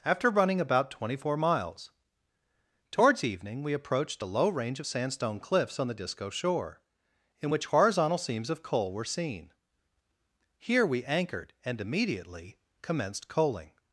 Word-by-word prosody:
After 180 - +3
running 190 -3 +4
about 135 -5 +3
twenty 135 0 -5
four 150 +1 -1
miles, 165 +2 0 1.0
towards - - +6
evening 105 +7 -4
we 145 0 -3
approached 145 0 -2
a - - -4
low 95 - +2
range 130 - -3
of 155 - -7
sandstone 125 -5 -3
cliffs 185 - 0
on 135 - 0
the 120 - -4
Disco 100 -1 -7
shore, 175 - -2 0.6
in 145 - -3
which 155 +1 0
horizontal 175 +1 +5
seams 125 -8 -4
of 160 0 -4
coal 95 - -1
were 110 +4 -6
seen. 165 +8 -5 1.1
Here 245 0 +4
we 125 - 0
anchored, 175 +6 -2
and 125 -3 -4
immediately 100 - -3 0.3
commenced 125 - -4
coaling. 125 - 0
140 Hz, 150 wpm, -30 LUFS, 115-170 Hz, 1.1 s, towards